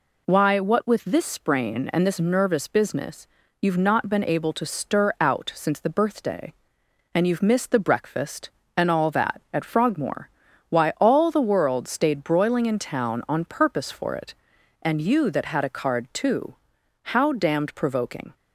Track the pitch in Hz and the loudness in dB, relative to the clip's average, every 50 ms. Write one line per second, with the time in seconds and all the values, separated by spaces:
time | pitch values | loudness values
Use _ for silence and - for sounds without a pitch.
0 | _ _ _ _ _ - 180 196 202 196 202 202 190 190 226 240 - 240 240 220 | _ _ _ _ _ 2 4 4 6 4 2 2 2 2 0 0 2 0 0 0
1 | - 180 214 339 - - - - _ - 143 131 120 104 104 120 - - - 170 | 0 0 0 0 0 -2 -12 -6 _ 0 0 0 0 -2 -4 -4 -4 -2 0 2
2 | 185 196 185 - 165 170 180 190 196 190 175 143 - - - 214 214 - - - | 2 2 0 -2 -2 0 0 0 0 0 -2 -4 -4 -2 0 0 0 0 -2 -6
3 | - - - - - _ _ _ _ _ _ _ - 196 180 180 185 202 214 233 | -8 -8 -14 -16 -20 _ _ _ _ _ _ _ -2 0 0 2 2 2 2 2
4 | - 202 214 202 - - 165 160 160 156 156 - 165 - - - - _ - 202 | 0 0 -2 -2 0 0 -2 0 -2 -4 -4 -4 -8 -8 -8 -10 -4 _ 0 2
5 | 202 208 - _ 160 143 123 - - - - - - 156 147 - _ 160 160 - | 2 0 0 _ 2 2 2 0 -4 -10 -14 -6 -4 -4 -4 -4 _ -4 0 0
6 | 208 214 - - - 131 85 87 - 160 _ _ _ _ _ _ _ _ _ _ | -2 -2 -2 -6 -8 -8 -6 -6 -12 -16 _ _ _ _ _ _ _ _ _ _
7 | _ _ _ 175 175 180 175 - 196 202 240 262 - - - 233 175 - 131 101 | _ _ _ 0 0 0 0 0 2 2 2 0 2 0 0 0 4 2 0 0
8 | - - - 127 139 - - - - - _ _ _ _ _ - 175 175 170 160 | 0 -8 -6 -6 -6 -6 -10 -16 -16 -18 _ _ _ _ _ 0 2 2 2 2
9 | 156 160 151 139 - - - - _ _ - 151 - - - 147 247 254 196 156 | 0 0 0 0 0 0 -4 -8 _ _ -6 -6 -6 0 0 2 2 2 0 -2
10 | 139 - - - - _ _ _ _ _ _ _ _ _ - 165 156 160 - _ | -6 -6 -6 -8 -12 _ _ _ _ _ _ _ _ _ 2 2 2 2 2 _
11 | 196 220 262 294 330 339 311 311 254 208 202 190 156 135 127 127 123 - - - | 4 6 6 6 4 2 2 0 0 2 2 2 2 2 0 -2 -4 -6 -4 0
12 | 175 156 147 143 - - 165 175 202 233 240 240 233 226 214 202 - - 151 131 | 0 0 0 -2 -2 0 2 2 2 2 2 0 0 0 -2 -4 -4 -4 -4 -2
13 | 123 117 113 120 - - 147 160 170 _ - - 311 - _ 147 - - - - | -2 -2 -2 -4 -4 -2 -2 -2 -2 _ 0 2 2 2 _ -4 -8 -8 -12 -8
14 | - - 65 - - - - _ _ _ _ _ _ _ _ _ - 160 156 151 | -6 -6 -6 -6 -10 -14 -20 _ _ _ _ _ _ _ _ _ -4 -4 -2 -2
15 | 151 185 269 320 302 202 139 147 127 139 151 147 135 135 - - - 139 123 120 | 0 0 0 2 0 0 -2 -2 -4 -2 -2 -2 -2 -2 -6 -4 -2 -2 -2 -2
16 | 120 _ _ - - 277 208 135 - - - _ _ _ _ _ _ _ _ _ | -4 _ _ -4 -2 -2 -2 -2 -4 -8 -14 _ _ _ _ _ _ _ _ _
17 | _ - - 233 277 302 294 208 - 156 151 147 147 143 - - - 143 127 127 | _ -2 0 2 2 2 0 0 0 0 0 0 -2 -4 -4 -4 -4 -2 -2 -2
18 | 123 - - - - - - _ _ _ | -4 -4 -8 -14 -14 -16 -20 _ _ _